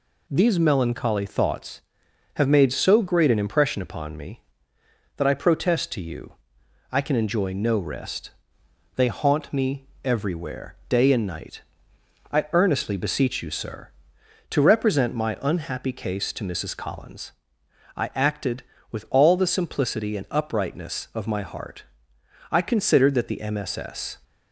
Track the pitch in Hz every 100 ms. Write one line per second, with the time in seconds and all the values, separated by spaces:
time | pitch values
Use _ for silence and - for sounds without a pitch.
0 | _ _ _ 143 233 180 160 139 120 120
1 | 120 104 101 - 92 80 - - _ _
2 | _ _ _ - 135 147 135 - - 220
3 | 190 175 151 107 101 - 143 - 87 90
4 | 78 78 73 - _ _ _ _ _ _
5 | _ - 139 139 175 160 - 127 - -
6 | 82 69 - - _ _ _ _ _ 131
7 | 139 127 110 113 95 95 113 110 80 62
8 | - - - _ _ _ _ _ _ -
9 | 123 - 143 147 - 139 131 139 - -
10 | 131 120 101 82 80 62 50 - - 120
11 | 135 123 101 80 - - _ _ _ _
12 | _ _ - 151 - 170 190 139 - 101
13 | 95 - 131 - 80 - - - - _
14 | _ _ _ _ _ - 143 226 226 147
15 | 123 113 110 101 139 170 143 127 131 127
16 | 101 98 - - 92 87 92 - - 90
17 | - - - _ _ _ _ _ _ -
18 | 113 127 143 - 131 123 _ _ _ 107
19 | - 131 156 180 180 - 175 - 127 -
20 | 104 104 92 147 151 110 95 85 82 -
21 | - 113 104 104 95 - - - - _
22 | _ _ _ _ - 170 180 226 - 147
23 | 139 135 113 107 104 104 95 - 64 -
24 | - - _ _ _